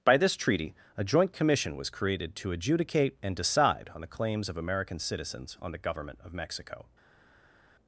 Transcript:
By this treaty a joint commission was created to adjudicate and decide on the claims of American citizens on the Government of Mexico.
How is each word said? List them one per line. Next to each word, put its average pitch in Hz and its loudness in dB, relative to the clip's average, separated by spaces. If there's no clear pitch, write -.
By 127 8
this 160 4
treaty 80 0
a 104 -2
joint 165 4
commission 143 2
was 69 -8
created 92 -2
to 95 -4
adjudicate 139 0
and 95 -2
decide 101 2
on 78 -12
the 80 -10
claims 107 -2
of 85 -6
American 90 -2
citizens 78 -8
on 87 -8
the 78 -10
Government 78 -6
of 87 -14
Mexico. - -10